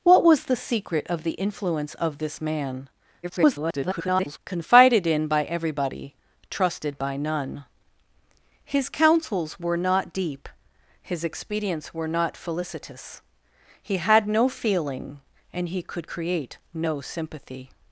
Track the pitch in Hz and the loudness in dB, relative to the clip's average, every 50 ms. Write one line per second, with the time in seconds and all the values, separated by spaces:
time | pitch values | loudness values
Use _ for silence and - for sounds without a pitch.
0 | _ 349 359 - - 339 320 254 - - 254 240 - - 247 214 - - 170 156 | _ 8 8 10 10 6 6 6 4 -2 -2 -2 0 -2 -2 -2 -2 -2 -2 -2
1 | - - 180 160 151 165 - - 196 208 196 - 208 180 165 151 147 147 - - | 0 -2 -4 -2 -2 -4 -4 -2 -4 -4 -4 -4 -4 -2 -2 -2 -4 -6 -4 -2
2 | 170 160 143 147 156 151 - - 156 156 156 151 143 135 127 131 135 - _ _ | -2 -2 -2 -4 -6 -6 -6 -6 -4 -4 -2 -2 -4 -4 -6 -8 -10 -14 _ _
3 | _ _ _ _ - 175 - 185 165 151 - 143 151 165 - 143 131 175 190 - | _ _ _ _ -12 -8 0 4 4 4 4 2 -4 -4 -2 -2 -4 -2 -4 -4
4 | - 180 185 185 185 147 - - _ - 185 175 160 - 240 247 254 254 247 208 | -2 0 0 0 0 -2 -8 -16 _ -6 -6 -6 2 8 8 8 8 8 6 2
5 | 165 165 156 151 156 147 151 151 147 156 170 170 165 160 147 143 139 131 131 135 | 2 2 0 2 0 0 0 0 0 -2 -4 -2 -2 -4 -2 -2 -2 -2 -4 -6
6 | 135 139 _ _ _ _ _ _ - _ - - 190 175 - - - 147 139 _ | -10 -12 _ _ _ _ _ _ -18 _ -2 0 0 0 0 -2 -6 -6 -4 _
7 | 139 139 139 139 147 151 156 151 135 135 135 143 139 _ _ _ _ _ _ _ | -6 -4 -4 -4 -4 -2 -2 -4 -4 -6 -8 -12 -14 _ _ _ _ _ _ _
8 | _ _ _ _ _ _ _ _ _ _ _ _ _ - - 277 262 - - - | _ _ _ _ _ _ _ _ _ _ _ _ _ -2 -2 -2 -2 -2 0 4
9 | 320 311 330 330 - - 214 180 160 151 - - 170 170 170 170 180 185 185 190 | 4 6 6 4 2 0 -2 -2 -2 -4 -8 -6 -2 -2 0 0 2 2 2 0
10 | 185 170 - 190 185 160 139 139 _ - - _ _ _ _ _ _ _ _ _ | 0 -2 -4 -4 -2 -2 -4 -8 _ -18 -20 _ _ _ _ _ _ _ _ _
11 | _ - 180 156 160 165 - - - _ 208 214 208 196 170 156 - - - 165 | _ -8 -6 -4 -4 -6 -6 -8 -10 _ -6 -4 -2 -2 -4 -4 -6 -8 -6 -6
12 | 160 160 160 170 170 160 - - - 180 160 170 180 - - 156 - - 123 127 | -4 -2 0 0 -2 -2 -4 -8 -8 -6 -4 -4 -6 -6 -10 -12 -12 -12 -16 -16
13 | - - - - _ _ _ _ _ _ _ _ _ _ - _ _ - 196 175 | -16 -18 -20 -20 _ _ _ _ _ _ _ _ _ _ -20 _ _ -4 -4 -2
14 | 160 196 214 220 202 208 214 220 247 262 - - - 220 196 180 151 143 135 131 | 2 4 4 4 4 4 2 2 2 2 0 -2 0 0 0 0 0 -2 -6 -6
15 | - - 143 139 _ _ _ _ _ _ - 180 180 165 175 185 170 - - 180 | -8 -10 -12 -14 _ _ _ _ _ _ -6 -6 -4 -4 -4 -6 -6 -6 -8 -8
16 | 147 - - 175 165 170 180 170 135 - - - _ _ - 160 165 160 156 143 | -8 -8 -8 -6 -4 -2 -2 -2 -4 -6 -12 -20 _ _ -6 -4 -2 -2 -2 -4
17 | 135 - - 170 160 156 - 143 - - 131 127 127 - - _ _ _ | -6 -8 -6 -6 -6 -6 -8 -14 -12 -12 -12 -12 -12 -16 -20 _ _ _